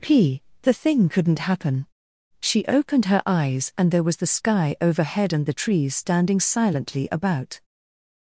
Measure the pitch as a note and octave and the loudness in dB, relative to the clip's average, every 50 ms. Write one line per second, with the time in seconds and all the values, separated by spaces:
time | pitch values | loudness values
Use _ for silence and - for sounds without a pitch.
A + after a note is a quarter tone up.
0 | - - D4+ C4 F#3 C#3 C3 C#3 _ - - - - C4 A#3+ - - D#4 D#4 B3+ | 2 4 4 4 4 4 0 -4 _ -20 -20 -2 0 0 0 2 0 0 2 4
1 | F#3+ D#3 - F#3+ E3 E3+ D#3+ D3+ D3+ F3+ F#3 F3+ - D3 C3 C3+ C#3 _ _ _ | 2 2 2 0 2 2 0 0 0 -4 -4 -2 -2 -2 -2 -2 -6 _ _ _
2 | _ _ _ _ _ _ _ _ - - - A3 - - - C#4 D4 - D4 C4 | _ _ _ _ _ _ _ _ -6 -2 -2 0 0 2 0 0 0 2 0 0
3 | G#3+ F3+ G3+ F#3+ - - F#3 E3+ D3 C3+ C3 C3 B2+ - _ - F3+ E3+ E3+ F3 | 2 2 0 0 2 0 0 0 0 0 -2 -4 -6 -6 _ 0 0 2 2 2
4 | E3 E3+ E3 - F3+ E3 - - - A3+ G#3+ G3 E3 C#3+ - _ E3+ E3+ D#3+ E3 | 0 0 -2 -2 -4 -4 -4 -2 -2 0 0 2 0 0 -2 _ 0 0 2 0
5 | D#3+ C#3+ - G#3 G#3 F#3 E3 D3+ C#3+ D3+ C3+ - - A#3 G#3 E3 C#3+ C#3 - - | -2 -2 0 -2 -2 0 0 -2 -2 -2 -4 -4 -2 0 0 0 0 -2 -4 -6
6 | - - F3 F3 F3+ G#3+ G3 F#3+ - - - A#3 A3+ G#3 D3+ C#3 B2+ - - C#3 | -2 0 0 2 2 2 2 0 0 -2 0 0 0 0 0 -2 -4 -4 -6 -6
7 | C3+ - - D#3 G3 G3 F3 C3 B2+ _ - - _ _ _ _ _ _ _ _ | -4 -4 -4 -4 -2 -2 -2 -2 -4 _ -14 -20 _ _ _ _ _ _ _ _
8 | _ _ _ _ _ _ _ | _ _ _ _ _ _ _